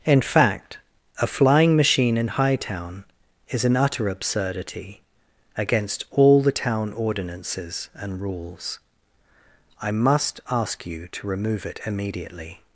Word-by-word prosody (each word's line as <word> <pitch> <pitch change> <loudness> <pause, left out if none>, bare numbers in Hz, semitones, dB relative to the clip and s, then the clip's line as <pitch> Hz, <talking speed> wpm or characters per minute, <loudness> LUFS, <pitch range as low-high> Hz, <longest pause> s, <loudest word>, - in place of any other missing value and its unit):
In 140 -3 +6
fact - - +2 0.4
a - - +2
flying 155 +4 +5
machine 130 -6 +4
in 115 0 -1
Hightown 100 -10 -2 0.4
is 125 - -2
an 125 0 +3
utter 130 -6 +1
absurdity 95 0 -5 0.5
against 105 -1 -1
all 140 0 +7
the 140 0 +3
town 110 -5 -2
ordinances 95 -5 -5
and 95 -2 -9
rules. 90 -3 -7 1.0
I 105 - -3
must 135 +7 +2
ask 120 -4 -2
you 85 0 -9
to 100 - -9
remove 100 +1 -3
it - - -8
immediately." 90 -5 -7
105 Hz, 120 wpm, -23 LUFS, 95-125 Hz, 1.0 s, all